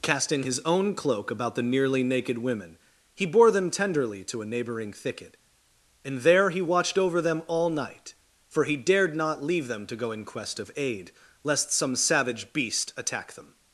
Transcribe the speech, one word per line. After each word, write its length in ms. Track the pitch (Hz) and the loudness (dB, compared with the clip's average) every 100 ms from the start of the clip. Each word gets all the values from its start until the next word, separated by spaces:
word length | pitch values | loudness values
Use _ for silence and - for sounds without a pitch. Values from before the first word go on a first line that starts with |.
Casting 420 | - 139 - 147 | 0 0 0 -2
his 160 | 131 123 | -2 -2
own 300 | 160 180 202 | 0 2 0
cloak 340 | 185 143 107 101 | -2 -2 -2 -4
about 260 | 110 120 | -4 -4
the 80 | 127 | -2
nearly 400 | 120 131 135 135 | 0 2 2 2
naked 340 | 127 127 127 120 | 0 0 -2 -4
women 400 | 123 110 87 85 _ _ _ | -2 -4 -6 -20 _ _ _
he 120 | - | -6
bore 260 | 190 202 226 | 2 8 8
them 180 | 196 180 | 6 0
tenderly 540 | - 196 151 120 101 | 0 0 0 -2 -4
to 180 | 92 117 | -8 -8
a 40 | |
neighboring 480 | 107 120 120 113 107 | -4 -4 -4 -6 -8
thicket 440 | 98 135 - 87 - _ _ _ _ _ _ | -6 -8 -8 -16 -20 _ _ _ _ _ _
and 180 | 139 131 | -10 2
there 280 | 143 180 196 | 6 8 6
he 120 | 175 | 2
watched 360 | 165 175 175 190 | 2 2 2 2
over 240 | 185 170 | 2 2
them 220 | 165 160 165 | 2 0 -2
all 220 | 165 170 | 0 0
night 460 | 156 120 - - - _ _ _ | 0 -4 -10 -20 -20 _ _ _
for 160 | - | 0
he 120 | 147 | 0
dared 400 | 147 120 196 185 | 0 4 4 4
not 280 | 151 156 151 | 0 -2 -2
leave 260 | 143 180 123 | -2 -2 -2
them 180 | 110 104 | -8 -6
to 100 | 113 | -6
go 160 | 117 | -6
in 120 | 110 | -6
quest 340 | 104 120 101 - | -8 -10 -8 -10
of 140 | 135 - | -10 -4
aid 360 | 135 104 90 - - _ | -4 -4 -10 -20 -20 _
lest 280 | 147 139 - | -2 -2 0
some 240 | - 143 123 | -2 0 0
savage 560 | - 156 123 113 - | 2 2 0 -4 -6
beast 400 | 151 113 - - - | -4 -2 -4 -6 -6
attack 360 | - 117 - | -6 -6 -10
them. 220 | - - _ _ | -18 -20 _ _